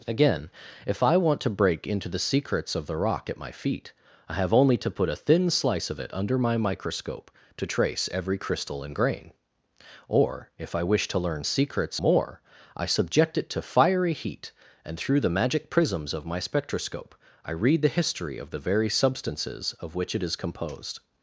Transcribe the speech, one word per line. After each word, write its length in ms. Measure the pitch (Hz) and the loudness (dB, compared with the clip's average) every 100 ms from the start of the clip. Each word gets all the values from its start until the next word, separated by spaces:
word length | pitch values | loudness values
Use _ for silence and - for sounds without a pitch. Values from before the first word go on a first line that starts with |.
| - | -4
Again, 420 | 113 147 78 76 - - - | 4 4 4 -4 -16 -20 -10
if 180 | - 98 | -6 0
I 140 | 123 180 | 4 4
want 240 | 165 147 | 4 2
to 80 | 110 | -2
break 360 | 101 98 82 | 4 4 4
into 240 | - 104 90 | -2 -2 -2
the 100 | 90 | -4
secrets 560 | - 135 - 87 - | 0 0 0 -4 -2
of 120 | - 76 | -6 -4
the 100 | 80 | -2
rock 320 | 104 90 - | 0 -2 -4
at 80 | - | -8
my 140 | - | -10
feet, 420 | - 139 117 - _ _ _ - | -6 -4 -4 -8 _ _ _ -6
I 60 | |
have 200 | 85 92 | -2 4
only 240 | 113 139 120 | 6 6 4
to 140 | - | 0
put 180 | - 87 | 0 0
a 60 | |
thin 340 | 76 - 170 180 | 0 4 4 4
slice 400 | - 131 104 - | 2 0 0 -2
of 100 | 71 | -6
it 100 | 64 | -6
under 240 | 95 101 127 | -4 0 2
my 200 | 120 117 | 2 2
microscope 720 | 104 95 82 - - - - _ _ - | 0 -2 -4 -6 -6 -8 -12 _ _ -8
to 100 | - | -4
trace 420 | - 90 62 - | 2 0 0 -4
every 260 | 95 90 98 | -2 -2 -2
crystal 460 | - 85 - 71 | -2 -4 -4 -6
and 120 | 71 | -6
grain; 360 | 73 127 87 - _ _ _ _ _ - - - | 0 0 -2 -10 _ _ _ _ _ -20 -20 0
or, 420 | 117 - - - _ | 2 2 0 -12 _
if 160 | 80 | -6
I 80 | 85 | -2
wish 260 | 87 104 - | 2 0 0
to 100 | 95 | -2
learn 260 | 87 76 | -2 -2
secrets 560 | 71 - 139 - 80 | -2 0 0 -2 -4
more, 440 | - 98 170 - - _ - - - | 0 2 2 0 -12 _ -20 -18 -8
I 80 | |
subject 500 | 85 - 87 147 160 | -2 0 2 2 2
it 140 | - - | 0 -4
to 140 | - | -6
fiery 500 | - - 156 190 180 | 0 4 4 4 0
heat, 380 | 160 95 - - _ - _ | -2 -6 -8 -14 _ -20 _
and 140 | - 82 | -12 -8
through 220 | - 139 | 0 2
the 140 | 104 | 4
magic 360 | 87 120 156 - | 2 2 0 2
prisms 420 | - 151 87 73 | 2 2 0 -4
of 100 | 78 | -6
my 160 | 76 104 | -4 -6
spectroscope 760 | - 143 - - - - - - _ _ | -2 -4 -2 -4 -4 -8 -12 -20 _ _
I 100 | - | -8
read 280 | 82 113 156 | 0 2 4
the 160 | 143 | 2
history 420 | - - - 80 60 | 2 -2 -4 -6 -6
of 140 | 73 | -8
the 80 | 76 | -6
very 300 | 80 104 110 | 0 2 2
substances 840 | - 135 131 - 73 - 57 - - | 2 2 2 -6 -6 -8 -6 -8 -8
of 160 | 85 | -6
which 220 | 87 90 104 | -2 -2 -2
it 60 | |
is 120 | 87 | -2
composed. 640 | - 85 - 80 73 - - _ _ | -4 -6 -4 -8 -8 -12 -14 _ _